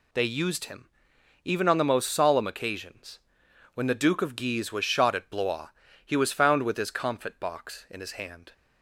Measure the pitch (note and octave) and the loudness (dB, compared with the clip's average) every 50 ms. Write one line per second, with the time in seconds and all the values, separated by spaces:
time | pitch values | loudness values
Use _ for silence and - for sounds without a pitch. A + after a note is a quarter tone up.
0 | _ _ _ B2 A#2+ A#2 A#2 C#3 E3+ F3+ E3 - - - F#2+ G2 - _ _ _ | _ _ _ -2 0 0 0 -2 -2 -2 -2 -4 -8 -10 -14 -18 -18 _ _ _
1 | _ _ _ _ _ _ _ _ _ - F3+ F3 F#3 F3+ E3 E3 D3+ C#3+ C3 B2+ | _ _ _ _ _ _ _ _ _ -4 0 2 4 4 4 4 4 4 2 2
2 | - - - - D3+ D3+ C#3+ C3 A2 F#2+ - - A#2+ A2+ G#2+ F#2 F#2 F2 - _ | 2 -2 0 4 4 6 6 4 2 0 -6 -6 -6 -6 -6 -6 -10 -16 -20 _
3 | _ - - _ _ _ _ _ _ _ _ _ - _ _ - B2 B2+ B2 A2 | _ -20 -20 _ _ _ _ _ _ _ _ _ -20 _ _ -4 0 0 0 4
4 | C#3+ D#3 F#3 - F#3+ D3 A#2+ A2+ A#2+ B2 A#2 A#2 G#2 - G#2+ G#2 - - - - | 4 2 4 2 -2 -4 -4 -4 -4 -2 -2 -2 -2 -4 -4 -4 -2 0 4 4
5 | B2+ A#2+ G2+ F#2 - _ - G2+ G2 F#2+ E2+ D#2 D#2 - _ _ _ _ - _ | 4 4 4 0 -6 _ -4 -2 0 0 -2 -4 -8 -16 _ _ _ _ -20 _
6 | _ - D3 C#3+ C3+ - - - C#3+ C#3+ D3 C#3+ B2+ A#2 G#2+ - G#2+ - - - | _ -2 0 0 0 0 2 4 4 4 4 4 2 -2 -2 -2 -4 -4 -4 -4
7 | - B2 A#2 - - E2+ - _ - F2+ E2 E2 - - - - - _ - F#2+ | -4 -4 -4 -4 -8 -10 -8 _ -6 -6 -6 -6 -14 -16 -16 -16 -16 _ -14 -12
8 | F#2+ F2+ - - G2+ F2 F2 E2+ F2 - _ _ _ _ _ _ | -12 -12 -10 -10 -12 -12 -12 -18 -20 -20 _ _ _ _ _ _